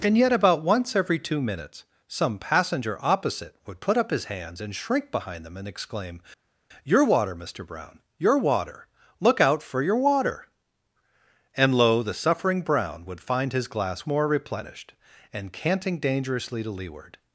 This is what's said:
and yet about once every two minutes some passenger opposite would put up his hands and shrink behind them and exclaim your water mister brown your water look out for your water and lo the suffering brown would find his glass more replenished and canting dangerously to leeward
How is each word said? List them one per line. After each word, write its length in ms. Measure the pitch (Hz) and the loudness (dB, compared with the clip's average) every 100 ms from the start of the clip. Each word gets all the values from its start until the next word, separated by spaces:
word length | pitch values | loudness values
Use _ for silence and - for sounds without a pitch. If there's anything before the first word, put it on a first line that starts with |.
and 140 | 208 220 | 4 4
yet 160 | 247 | 6
about 300 | 233 190 160 | 6 6 4
once 320 | 156 233 247 | 4 2 4
every 240 | 208 180 165 | 0 2 0
two 220 | - 151 | 0 0
minutes 420 | 120 92 71 - _ _ _ | 0 -2 -8 -16 _ _ _
some 320 | - 147 101 | 0 0 0
passenger 580 | - 160 185 151 110 101 | 2 2 2 -2 -2 -4
opposite 500 | 135 190 139 - 80 _ | 0 0 0 -6 -12 _
would 140 | - 92 | -16 -6
put 180 | - 226 | 0 0
up 120 | 226 | 0
his 160 | 131 | -4
hands 340 | - 98 82 87 | -4 -8 -8 -8
and 160 | 104 | -8
shrink 360 | 98 - 269 277 | -8 -2 -2 0
behind 340 | - 92 85 | -6 -6 -10
them 100 | 80 | -10
and 120 | 90 98 | -10 -10
exclaim 540 | 98 - 110 92 87 - - _ _ _ - | -10 -8 -8 -8 -12 -16 -20 _ _ _ -20
your 200 | 135 214 | 2 4
water 300 | 277 143 101 | 6 4 2
mister 300 | 85 85 - | -4 -10 -12
brown 360 | 85 80 71 - _ _ | -12 -12 -14 -20 _ _
your 180 | 180 277 | 2 4
water 500 | 175 113 90 - - _ _ _ | 2 0 -2 -10 -20 _ _ _
look 220 | 202 247 | 2 4
out 220 | 143 151 | 4 4
for 180 | - 131 | -2 -2
your 160 | 151 233 | 0 2
water 500 | 277 277 196 78 - _ _ _ _ _ _ _ _ _ _ - | 4 2 0 -4 -16 _ _ _ _ _ _ _ _ _ _ 2
and 180 | 135 | 4
lo 300 | 123 117 117 | 6 6 4
the 100 | 107 | 0
suffering 480 | 92 160 165 190 185 | -2 0 0 0 -2
brown 460 | 165 143 87 78 87 | 0 0 -2 -8 -12
would 160 | 90 | -12
find 320 | - 127 135 | -4 -2 0
his 140 | 131 120 | -2 -4
glass 380 | 110 95 92 - | -4 -4 -4 -2
more 220 | 147 151 | -2 2
replenished 640 | 147 - 101 - - - _ _ - _ | 0 -2 -8 -8 -16 -20 _ _ -20 _
and 180 | 104 98 | -10 -10
canting 460 | - 156 190 190 170 | -6 -2 -2 -2 -2
dangerously 640 | 135 135 131 127 - 117 | -2 -2 -2 -4 -4 -6
to 80 | 110 | -6
leeward 480 | 95 92 73 - - _ | -6 -8 -12 -18 -20 _